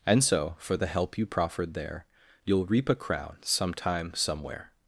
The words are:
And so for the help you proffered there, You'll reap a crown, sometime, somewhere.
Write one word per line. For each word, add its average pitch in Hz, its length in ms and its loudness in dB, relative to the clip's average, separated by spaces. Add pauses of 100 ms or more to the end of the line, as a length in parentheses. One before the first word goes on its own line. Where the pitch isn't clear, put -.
And 113 180 6
so 82 340 2
for - 200 -2
the 92 100 -2
help 90 300 -2
you 110 80 0
proffered 85 480 -2
there, 78 320 -8 (380)
You'll 95 220 4
reap 113 260 2
a 127 60 4
crown, 76 460 -6
sometime, 87 760 -2
somewhere. - 560 -4 (160)